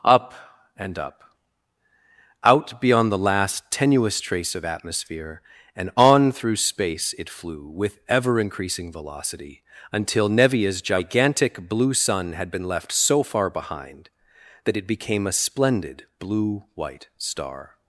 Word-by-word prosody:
Up - - +5 0.4
and - - -10
up, - - -10 1.2
out 120 -5 +4
beyond 115 -3 +4
the 100 - 0
last 100 0 0
tenuous 130 -6 +2
trace 85 0 -4
of 90 -2 -8
atmosphere, 80 -1 -7 0.3
and 95 +1 -7
on 135 +2 +8
through 120 -4 -3
space 80 -5 -1
it - - -10
flew 75 -4 -13
with 100 +5 -5
ever 125 -2 +2
increasing 95 -4 -5
velocity 75 -2 -9 0.3
until 105 0 0
Nevia's 110 -4 +3
gigantic 100 0 +1
blue 125 +5 +1
sun 95 -8 +1
had 85 +2 -7
been 90 - -7
left 90 0 -6
so 145 -1 +4
far 105 -7 -2
behind - - -11 0.5
that - - -1
it 105 -1 -6
became 105 -2 -3
a - - -4
splendid 125 +1 0
blue 105 +1 -4
white - - -10
star. - - -8
100 Hz, 135 wpm, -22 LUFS, 90-120 Hz, 1.2 s, on